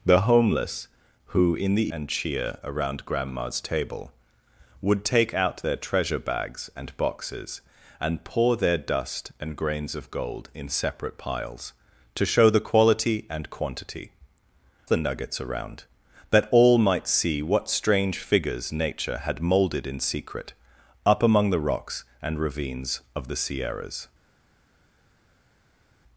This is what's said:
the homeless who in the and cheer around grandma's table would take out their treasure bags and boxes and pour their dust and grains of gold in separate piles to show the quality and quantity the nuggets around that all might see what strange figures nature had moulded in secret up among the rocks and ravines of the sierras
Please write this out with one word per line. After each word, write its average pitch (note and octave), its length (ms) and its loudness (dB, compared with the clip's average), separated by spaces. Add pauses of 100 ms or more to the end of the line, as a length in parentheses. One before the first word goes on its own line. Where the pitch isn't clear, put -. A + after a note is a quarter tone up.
the F2+ 180 6
homeless G#2+ 640 2 (400)
who F2+ 260 2
in G2 220 0
the G2 180 0
and D2+ 200 -6
cheer B1+ 540 -4
around C#2 420 -4
grandma's C2 560 -6
table B1 500 -6 (720)
would G2+ 240 2
take A#2 280 2
out F#2 300 -2
their D2 160 -2
treasure E2 420 -2
bags A#1+ 560 -6
and C2+ 220 -12
boxes - 640 -6 (400)
and D#2+ 240 -4
pour A#2 320 2
their F2 220 2
dust C#2 600 -6
and D#2 160 -8
grains D2+ 400 -4
of C#2+ 140 -10
gold A#1+ 460 -8
in C#2+ 140 -10
separate - 500 -6
piles A#1 540 -8 (420)
to G#2 100 0
show A2+ 240 6
the G#2+ 120 6
quality A2 680 2
and D#2 220 -6
quantity - 600 -10 (720)
the G#2 120 2
nuggets C#2 420 -4
around A1+ 460 -8 (460)
that G#2+ 200 4
all B2 260 8
might G2 300 4
see D#2 340 0
what F2 280 0
strange G2 500 0
figures C#2+ 540 0
nature D2+ 460 -4
had D2 220 -4
moulded F2 460 2
in C2+ 140 -8
secret - 520 -8 (520)
up G#2 180 4
among G#2+ 280 4
the F2 80 2
rocks - 440 -4 (180)
and D2+ 160 -4
ravines C2+ 640 -4 (160)
of B1+ 140 -8
the C#2 80 -4
sierras A#1 720 -8 (2000)